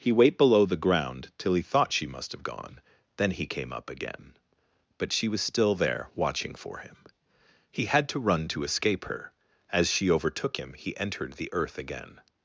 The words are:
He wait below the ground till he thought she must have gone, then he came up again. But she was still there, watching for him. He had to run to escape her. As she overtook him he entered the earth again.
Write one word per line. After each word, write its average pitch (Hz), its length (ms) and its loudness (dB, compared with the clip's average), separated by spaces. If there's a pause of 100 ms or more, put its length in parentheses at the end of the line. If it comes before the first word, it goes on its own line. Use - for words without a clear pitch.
He 120 100 2
wait 120 240 8
below 113 300 8
the 90 120 0
ground 78 600 0
till 92 160 0
he 90 80 2
thought 135 320 0
she 107 160 -2
must 64 240 -12
have - 100 -14
gone, - 380 -10 (380)
then 98 140 2
he 80 140 -4
came 64 280 -8
up 60 160 -10
again. - 480 -12 (640)
But 92 120 -4
she - 160 -2
was 104 140 -2
still 104 320 2
there, 67 400 -2
watching 73 400 -2
for - 240 -12
him. - 200 -18 (760)
He 120 140 -4
had 147 240 2
to 143 100 -6
run 85 300 2
to 76 120 -4
escape 92 440 -2
her. - 280 -10 (380)
As 87 180 2
she - 180 0
overtook - 500 0
him 67 180 -10
he - 240 -10
entered 82 360 -6
the 82 160 -8
earth 78 280 -4
again. 65 420 -12 (240)